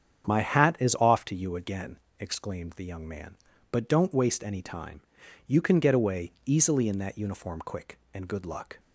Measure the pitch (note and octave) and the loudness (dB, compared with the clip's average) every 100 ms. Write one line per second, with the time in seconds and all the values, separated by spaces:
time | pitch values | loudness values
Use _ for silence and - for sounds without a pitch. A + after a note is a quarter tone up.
0 | _ _ - G#2+ G#2 C#3+ D3+ E3 B2+ - | _ _ 0 0 4 6 4 4 0 4
1 | A#2 A2+ - F#2 F#2 F2 E2+ F#2+ C#2+ F2 | 4 4 2 -6 -6 -6 -6 -8 -8 -14
2 | _ _ G2+ - G#2 F2+ E2+ - F2+ E2 | _ _ -10 -8 -6 -8 -8 -10 -10 -10
3 | D#2+ D2+ E2 - _ _ _ A#2+ A2 D#3 | -10 -12 -14 -20 _ _ _ -4 2 2
4 | F#3 C3 B2 - G#2 G2 - E2+ D#2 D#2 | 4 2 2 0 -6 -6 -8 -10 -10 -14
5 | _ _ - - - C#3+ - F3+ D3 C3 | _ _ -20 -20 0 2 4 4 6 4
6 | G#2+ F#2 E2+ _ - D3+ D#3 C#3+ A2 G2 | 2 -2 -6 _ 0 2 4 2 2 0
7 | G2 G#2+ G#2 G2 G2 E2 - E2+ - - | -4 -4 -6 -6 -8 -10 -8 -10 -12 -20
8 | _ G2 F2+ G2+ F2+ D#2 - - _ | _ -12 -6 -6 -6 -10 -12 -20 _